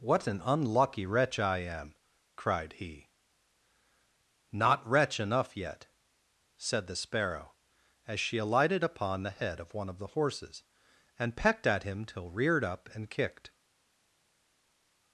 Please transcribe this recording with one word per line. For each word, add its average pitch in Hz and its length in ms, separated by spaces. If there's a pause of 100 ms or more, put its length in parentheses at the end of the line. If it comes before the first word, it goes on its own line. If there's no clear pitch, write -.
'What 135 240
an 98 180
unlucky 127 640
wretch 117 320
I 95 220
am!' 82 360 (400)
cried 82 380
he. 80 360 (1400)
'Not 117 360
wretch 135 320
enough 117 360
yet!' 90 300 (720)
said 107 300
the 92 80
sparrow, 87 580 (540)
as 107 120
she - 180
alighted 135 460
upon 95 380
the 98 80
head 92 300
of 85 160
one 101 140
of 90 100
the 98 80
horses, - 560 (560)
and 117 180
pecked 220 300
at 101 160
him 101 220
till 87 260
reared 135 320
up 92 320
and 110 160
kicked. - 400 (1600)